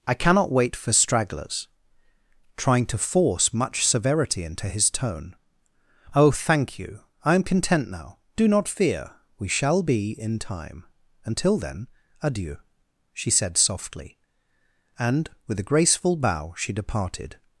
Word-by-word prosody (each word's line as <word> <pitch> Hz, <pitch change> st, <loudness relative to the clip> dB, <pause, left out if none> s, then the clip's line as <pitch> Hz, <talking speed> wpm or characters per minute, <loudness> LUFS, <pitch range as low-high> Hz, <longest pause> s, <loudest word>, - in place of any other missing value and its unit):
I 125 Hz, -, +2 dB
cannot 175 Hz, -, +3 dB
wait 125 Hz, -1 st, +1 dB
for 115 Hz, -, -5 dB
stragglers," -, -, +2 dB, 0.9 s
trying 125 Hz, -3 st, +2 dB
to 115 Hz, -, -4 dB
force 175 Hz, -, +2 dB
much 125 Hz, +3 st, -1 dB
severity 130 Hz, -, +1 dB
into 85 Hz, +5 st, -9 dB
his 105 Hz, +2 st, +4 dB
tone. -, -, -6 dB, 0.8 s
"Oh, 145 Hz, +1 st, +7 dB
thank 140 Hz, -4 st, -1 dB
you! 95 Hz, +2 st, -14 dB, 0.2 s
I 160 Hz, +4 st, +4 dB
am 185 Hz, -, +3 dB
content 175 Hz, -9 st, 0 dB
now. 95 Hz, +2 st, -15 dB, 0.2 s
Do 225 Hz, 0 st, +3 dB
not 205 Hz, -2 st, +3 dB
fear; -, -, -2 dB, 0.2 s
we 100 Hz, -, -8 dB
shall 145 Hz, -, +1 dB
be 110 Hz, -9 st, -1 dB
in 110 Hz, 0 st, -6 dB
time. 95 Hz, -6 st, -12 dB, 0.4 s
Until 180 Hz, -, 0 dB
then 115 Hz, -, -10 dB, 0.3 s
adieu," 100 Hz, -, -5 dB, 0.6 s
she -, -, -6 dB
said -, -, +3 dB
softly. -, -, +1 dB, 0.8 s
And, 130 Hz, +7 st, -1 dB, 0.2 s
with 110 Hz, -, -5 dB
a -, -, -4 dB
graceful 165 Hz, -, +3 dB
bow, 85 Hz, -, -3 dB
she 110 Hz, -, -5 dB
departed. 105 Hz, -2 st, -7 dB
125 Hz, 140 wpm, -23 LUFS, 105-160 Hz, 0.9 s, Oh